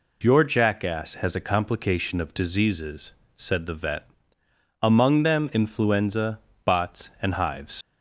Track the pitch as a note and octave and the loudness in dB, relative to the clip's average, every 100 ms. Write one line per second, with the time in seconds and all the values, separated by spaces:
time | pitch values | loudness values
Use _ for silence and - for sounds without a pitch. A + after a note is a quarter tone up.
0 | _ _ A2+ C#3+ D3 A#2+ A2+ G2+ F#2 D#2+ | _ _ 4 6 4 4 2 2 -4 -4
1 | D2+ - F#2 F2 - G2+ G#2+ A#2 G2+ F2+ | -8 -4 -4 -4 -2 -2 0 -2 0 -2
2 | - F2+ D#2+ - F2+ F#2+ G#2+ E2+ D#2 D2 | -2 -4 -4 -4 -2 2 0 0 -8 -12
3 | - _ _ - - F#2 E2+ D#2 D#2 D2 | -16 _ _ -12 -4 -4 -4 -6 -6 -6
4 | _ _ _ _ _ _ _ _ A2+ A2+ | _ _ _ _ _ _ _ _ 4 6
5 | C3 D3+ D#3 D#3 D3+ A2 G#2+ - G#2+ G2+ | 6 4 2 0 0 0 -2 0 0 2
6 | G#2 A2 A2 A2 _ _ - F2+ F2 - | 0 -2 -4 -6 _ _ 0 0 -2 -10
7 | - - G2 F#2 E2+ C#2 C#2+ - - _ | -16 -6 -4 -2 -4 -6 -10 -12 -12 _